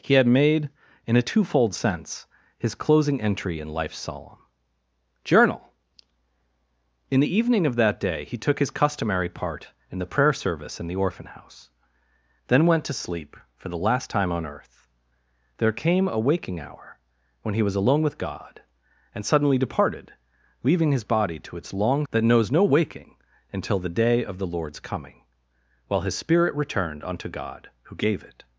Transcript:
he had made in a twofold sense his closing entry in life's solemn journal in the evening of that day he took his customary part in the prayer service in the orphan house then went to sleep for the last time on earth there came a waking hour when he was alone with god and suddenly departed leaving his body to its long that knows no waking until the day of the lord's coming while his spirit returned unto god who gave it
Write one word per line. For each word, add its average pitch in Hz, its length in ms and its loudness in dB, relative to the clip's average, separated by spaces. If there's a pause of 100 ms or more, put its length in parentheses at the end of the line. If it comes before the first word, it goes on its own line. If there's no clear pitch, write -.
he 135 140 2
had 131 120 6
made 147 420 4 (360)
in 117 100 2
a 123 120 4
twofold 143 480 2
sense 87 500 -4 (320)
his - 180 -4
closing 143 460 2
entry 98 380 -2
in 76 100 -8
life's 80 300 -4
solemn 71 400 -12 (840)
journal 185 500 2 (1400)
in 131 80 4
the 147 160 2
evening 226 320 2
of 123 80 -2
that 110 240 2
day 78 260 -2
he - 120 -8
took 139 200 0
his - 220 -2
customary 98 500 0
part 82 380 -8 (240)
in 95 80 -6
the 90 120 -6
prayer 143 220 4
service 80 460 -6
in 85 80 -6
the 87 80 -4
orphan 95 320 -2 (100)
house - 320 -20 (800)
then 143 180 6
went 165 200 4
to - 160 -6
sleep 85 360 -8 (180)
for - 140 -12
the 85 160 -4
last 123 240 0
time 98 220 0
on 85 160 -2
earth - 400 -16 (720)
there 113 220 0
came 180 260 2
a 110 120 -2
waking 113 400 -2
hour 76 400 -14 (440)
when 110 100 -2
he 107 80 0
was 101 140 2
alone 120 260 2
with 151 220 -4
god 73 380 -10 (520)
and 107 100 -8
suddenly 139 360 2
departed 123 540 -2 (500)
leaving 160 280 2
his 127 140 0
body 104 320 0
to - 200 -12
its - 160 -12
long 127 360 0
that 113 180 2
knows 113 220 4
no 160 140 2
waking 147 500 -2 (380)
until 98 260 -2
the 87 200 -4
day 120 260 2
of 92 140 -10
the 92 140 -4
lord's 80 280 -6
coming 73 420 -10 (640)
while 98 140 0
his 92 180 -4
spirit 170 380 0
returned 87 480 -4
unto 90 240 -8
god 69 420 -10 (140)
who - 200 -8
gave 104 200 -2
it - 180 -20 (160)